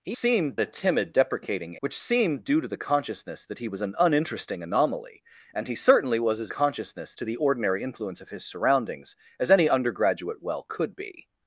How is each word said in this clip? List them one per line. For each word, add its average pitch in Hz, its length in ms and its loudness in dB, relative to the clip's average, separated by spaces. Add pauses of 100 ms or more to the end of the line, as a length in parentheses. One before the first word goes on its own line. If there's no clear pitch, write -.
He 202 140 -6
seemed 208 500 0
a 107 60 2
timid, 123 440 0
deprecating 98 720 0
which - 160 -4
seemed 185 460 0
due 147 180 2
to 123 60 -8
the 98 140 -6
consciousness 117 640 -2
that 104 140 -10
he 117 80 -6
was 98 140 -4
an 98 180 -4
uninteresting 147 640 2
anomaly, 92 580 -2 (320)
and 110 140 -4
he 120 80 -4
certainly 139 420 4
was 113 220 2
as 104 120 -6
consciousness 113 640 -4
to - 100 -6
the 113 140 -4
ordinary 117 480 0
influence 104 360 -6
of - 100 -16
his 101 140 -8
surroundings 95 720 0 (240)
as - 140 2
any 175 160 6
undergraduate 98 760 0
well 82 220 -6
could - 320 -6
be. - 320 -14 (180)